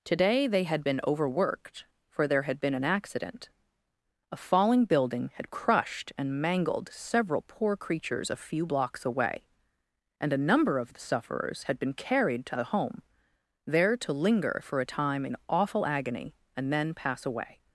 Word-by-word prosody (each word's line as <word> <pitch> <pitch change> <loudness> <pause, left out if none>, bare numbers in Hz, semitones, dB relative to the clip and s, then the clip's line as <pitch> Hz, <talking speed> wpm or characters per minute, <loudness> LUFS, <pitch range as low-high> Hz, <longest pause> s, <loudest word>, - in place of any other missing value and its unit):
Today 205 +11 +4
they 195 -6 +3
had 155 -4 -1
been 140 -2 0
overworked, 145 -3 -1 0.2
for 150 -2 0
there 140 -2 +4
had 130 0 -4
been 140 -1 +1
an 130 +1 -2
accident 190 +5 -2 0.8
a - - -8
falling 220 +7 +5
building 125 - +1
had - - -9
crushed - - +1
and 135 0 -3
mangled 170 +2 0
several 235 -3 0
poor 215 -7 -1
creatures 165 -5 -3
a - - -3
few 165 +1 -4
blocks 135 -4 -2
away; 125 - -1 0.7
and 150 -1 0
a 140 +1 +1
number 270 - +5
of 120 +2 -6
the - - -22
sufferers - - -4
had 135 -2 -2
been 135 +1 -2
carried 135 - +1
to - - -6
the 120 - -1
Home, - - -2 0.6
there 180 +9 +5
to 155 - -4
linger 190 +8 +2
for 135 -2 -2
a - - -2
time 140 +1 -2
in - - -5
awful 200 +5 +2
agony 140 -1 -3 0.2
and 135 +2 -2
then 150 +1 +1
pass 130 -6 -4
away. - - -6
150 Hz, 170 wpm, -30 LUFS, 135-190 Hz, 0.8 s, falling